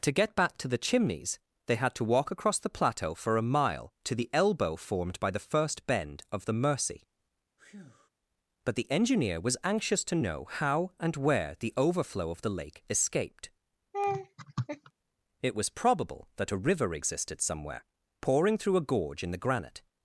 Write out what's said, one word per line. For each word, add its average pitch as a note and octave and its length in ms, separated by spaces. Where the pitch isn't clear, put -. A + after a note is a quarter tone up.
To D3 100
get G3 240
back F3+ 220
to - 100
the B2 120
Chimneys F#3+ 600
they A#2+ 80
had B2+ 200
to - 80
walk A#2+ 280
across G3+ 260
the - 160
plateau A2 400
for A2+ 240
a A2+ 100
mile A#2+ 460
to - 120
the A#2 180
elbow D#3 420
formed F2 440
by G2 100
the G2 180
first - 380
bend D#2 460
of - 140
the A2 80
Mercy. B2+ 500
But A2+ 100
the - 160
engineer D#3 480
was B2 240
anxious G3+ 420
to - 100
know E2+ 340
how D#3 500
and - 160
where B2+ 440
the - 180
overflow C3+ 540
of E2+ 100
the A2 80
lake D#2+ 400
escaped. - 640
It B2+ 140
was G#2 160
probable - 640
that G2 140
a G2+ 60
river A#2+ 360
existed - 480
somewhere D2+ 420
pouring F3 380
through F#3+ 180
a D#3+ 100
gorge D#2+ 360
in F2 80
the F2+ 100
granite. A2+ 400